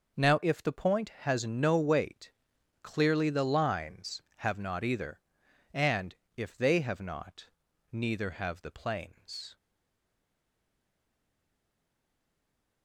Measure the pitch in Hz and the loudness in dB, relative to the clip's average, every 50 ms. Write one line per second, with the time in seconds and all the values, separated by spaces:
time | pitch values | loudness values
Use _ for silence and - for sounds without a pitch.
0 | _ _ _ - 139 143 151 151 - 170 151 - _ 151 139 - - 185 196 220 | _ _ _ 2 4 4 4 4 4 0 0 0 _ -4 -4 0 0 2 2 2
1 | 220 - - - - 147 131 120 117 113 113 123 139 156 165 165 156 147 156 143 | -2 -6 -12 -6 -2 -2 -2 0 -2 -4 -2 2 4 4 4 4 4 4 4 2
2 | 98 - - _ - - _ _ _ _ _ _ _ _ _ _ - - - 151 | 2 -2 -8 _ -20 -20 _ _ _ _ _ _ _ _ _ _ -20 -8 0 2
3 | 151 156 160 156 156 151 143 139 135 131 139 156 156 135 98 85 78 78 - - | 4 4 4 4 2 2 2 2 2 4 4 4 4 2 0 -2 -4 -8 -12 -12
4 | - - - - _ _ _ - - 110 98 101 98 95 90 90 107 120 127 104 | -12 -12 -12 -12 _ _ _ -2 -2 -2 -2 0 -4 -4 -4 -2 0 -2 -2 -2
5 | 85 69 - _ _ _ _ _ _ _ _ _ _ _ - 139 147 147 120 101 | -4 -8 -8 _ _ _ _ _ _ _ _ _ _ _ -4 0 0 2 0 0
6 | 92 90 - _ _ _ _ - 110 - - - 120 135 165 175 143 120 98 - | -4 -6 -12 _ _ _ _ -8 -8 -8 -4 0 2 4 4 2 2 -2 -6 -6
7 | 98 90 80 71 - 95 _ - - _ _ _ _ _ _ _ _ _ - 113 | -6 -8 -8 -8 -10 -14 _ -20 -20 _ _ _ _ _ _ _ _ _ -6 -2
8 | 117 117 110 98 104 95 87 - 101 90 85 - - 76 _ - - 120 110 95 | -2 -2 -2 -2 -4 -6 -4 -4 -6 -6 -6 -6 -12 -14 _ -8 -6 -6 -6 -6
9 | 82 - - _ _ - - - - - - _ _ _ _ _ _ _ _ _ | -8 -12 -18 _ _ -14 -14 -14 -14 -14 -18 _ _ _ _ _ _ _ _ _
10 | _ _ _ _ _ _ _ _ _ _ _ _ _ _ _ _ _ _ _ _ | _ _ _ _ _ _ _ _ _ _ _ _ _ _ _ _ _ _ _ _
11 | _ _ _ _ _ _ _ _ _ _ _ _ _ _ _ _ _ _ _ _ | _ _ _ _ _ _ _ _ _ _ _ _ _ _ _ _ _ _ _ _
12 | _ _ _ _ _ _ _ _ _ _ _ _ _ _ _ _ | _ _ _ _ _ _ _ _ _ _ _ _ _ _ _ _